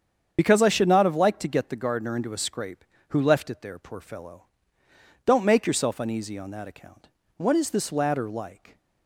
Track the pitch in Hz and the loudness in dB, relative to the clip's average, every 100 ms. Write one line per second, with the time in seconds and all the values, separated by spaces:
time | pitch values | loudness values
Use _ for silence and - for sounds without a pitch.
0 | _ _ _ - 170 208 220 - 185 185 | _ _ _ 0 4 6 6 4 4 6
1 | 190 156 190 - 156 135 - 120 123 120 | 4 2 0 0 -4 -4 -4 -8 -4 -4
2 | 113 117 117 107 - - 98 90 _ _ | -4 -6 -6 -6 -8 -8 -12 -14 _ _
3 | _ 151 139 147 - 120 104 90 - 104 | _ 0 4 2 2 -12 -12 -16 -14 -16
4 | - 101 85 87 _ _ _ _ _ _ | -14 -16 -16 -20 _ _ _ _ _ _
5 | - _ - 254 196 220 - 139 123 - | -20 _ 2 4 4 4 2 -2 -2 -2
6 | 117 110 104 101 95 104 101 - 95 92 | -6 -6 -6 -12 -12 -12 -14 -16 -20 -20
7 | _ _ _ _ 185 330 302 214 - 147 | _ _ _ _ 0 0 0 -4 -2 -2
8 | 147 143 110 110 95 98 - _ _ _ | 0 -2 -4 -8 -10 -16 -20 _ _ _